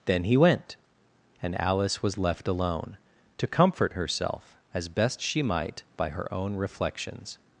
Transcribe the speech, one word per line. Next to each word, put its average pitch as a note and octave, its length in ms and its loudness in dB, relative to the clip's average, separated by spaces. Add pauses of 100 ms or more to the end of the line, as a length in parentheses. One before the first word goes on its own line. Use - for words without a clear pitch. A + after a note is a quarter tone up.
Then F2+ 180 2
he A2+ 140 4
went, D3+ 400 4 (640)
and F2+ 180 -2
Alice F#2+ 420 2
was G#2 160 -2
left F2 300 -2
alone, F2+ 500 -2 (400)
to A#2+ 100 -2
comfort E3+ 460 2
herself - 580 -4 (220)
as F2+ 140 -2
best G#2+ 340 0
she - 200 -2
might F2 420 -2 (140)
by E2 120 0
her D#2+ 240 -6
own G2 220 -2
reflections. - 840 -6 (220)